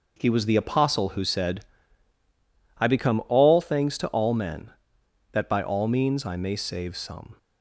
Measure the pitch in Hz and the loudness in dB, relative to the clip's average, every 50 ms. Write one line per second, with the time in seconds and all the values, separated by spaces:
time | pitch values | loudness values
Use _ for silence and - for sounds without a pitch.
0 | _ _ _ _ - 123 113 120 107 110 110 107 101 - - 156 147 147 - - | _ _ _ _ 0 2 2 2 2 2 2 2 0 2 2 2 2 2 2 -2
1 | 98 95 - 101 95 - - - 90 87 90 95 - _ _ _ _ _ _ _ | -2 -2 -2 -4 -4 -4 -2 -2 -2 -2 -4 -6 -10 _ _ _ _ _ _ _
2 | _ _ _ _ _ _ _ _ _ _ _ _ _ _ _ - 120 120 131 123 | _ _ _ _ _ _ _ _ _ _ _ _ _ _ _ -2 2 2 2 2
3 | - 135 110 110 - - 123 127 143 151 160 175 165 - 156 143 143 147 - - | 2 0 0 0 -2 0 4 6 8 8 6 4 2 0 -2 -2 -2 -2 -4 -6
4 | - - - 110 110 113 117 113 101 85 76 - - - - _ _ _ _ _ | -6 -4 -2 0 0 0 0 0 -2 -4 -6 -10 -12 -18 -20 _ _ _ _ _
5 | _ _ _ _ _ _ - 107 104 - - 101 - - 98 101 107 110 120 127 | _ _ _ _ _ _ -4 -4 -2 0 -2 -2 -2 -2 -2 -2 0 0 2 2
6 | 131 135 139 143 - 98 87 87 90 95 101 101 - - 90 90 90 90 90 - | 2 0 0 -2 -4 -6 -6 -4 -4 -4 -4 -4 -6 -6 -6 -6 -6 -6 -8 -10
7 | - - 85 85 82 - - _ _ _ _ _ | -12 -12 -12 -14 -14 -18 -20 _ _ _ _ _